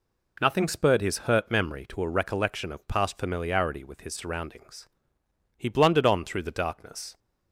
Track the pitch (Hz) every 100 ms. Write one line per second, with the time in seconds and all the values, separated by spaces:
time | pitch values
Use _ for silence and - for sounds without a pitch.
0 | _ _ _ - 131 185 175 - 147 123
1 | 98 - - 113 - 110 87 71 - -
2 | 85 90 - 98 104 - - 73 - 107
3 | 98 - 92 90 85 95 87 69 67 69
4 | 80 - 85 85 80 - - - - _
5 | _ _ _ _ _ _ 123 135 156 156
6 | 127 95 80 98 80 85 85 - - -
7 | - - _ _ _